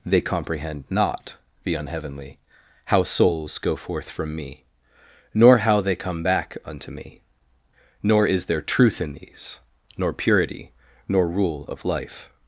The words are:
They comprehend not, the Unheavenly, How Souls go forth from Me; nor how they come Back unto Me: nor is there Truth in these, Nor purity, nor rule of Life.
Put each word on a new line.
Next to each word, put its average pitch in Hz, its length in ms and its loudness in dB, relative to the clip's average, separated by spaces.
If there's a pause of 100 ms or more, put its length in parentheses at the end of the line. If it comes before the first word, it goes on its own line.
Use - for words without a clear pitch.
They 92 160 4
comprehend 78 680 -6
not, 98 460 -2 (280)
the 82 120 -2
Unheavenly, 73 640 -8 (460)
How 98 180 2
Souls 85 560 0
go 82 160 0
forth 78 340 -10
from 78 260 -6
Me; 69 280 -10 (720)
nor 117 260 8
how 104 220 2
they 95 140 0
come 85 300 -6
Back 90 420 0
unto 76 260 -10
Me: - 300 -14 (800)
nor 107 240 4
is 90 200 2
there 80 160 -2
Truth - 400 4
in 76 120 -4
these, - 460 -12 (380)
Nor 87 160 -2
purity, 87 580 0 (360)
nor 95 200 2
rule 85 400 -2
of - 180 -10
Life. 73 460 -4 (160)